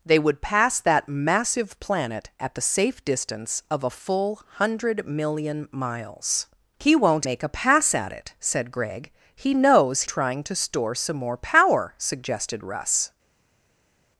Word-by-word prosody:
They 160 -1 +6
would 150 -2 +1
pass 225 +4 +3
that 165 -3 +3
massive 185 - 0
planet 115 - -4
at 130 - -7
the - - -8
safe 200 - +1
distance 115 -5 -3
of 150 -3 -3
a 125 - 0
full 195 - -3
hundred 220 +1 -1
million 150 0 -4
miles. 120 -5 -3 0.3
"He 300 +2 +6
won't 155 - +3
make 130 +1 -3
a 150 - -3
pass 305 +4 +5
at - - -3
it," - - -15
said - - -2
Greg. - - -7 0.2
"He 275 0 -1
knows 260 - +6
trying 135 -1 -3
to 195 - -7
store 115 -7 -2
some 165 +6 -2
more 120 -3 -5
power," 330 - +4
suggested - - -5
Russ. - - 0
155 Hz, 150 wpm, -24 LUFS, 130-215 Hz, 0.3 s, They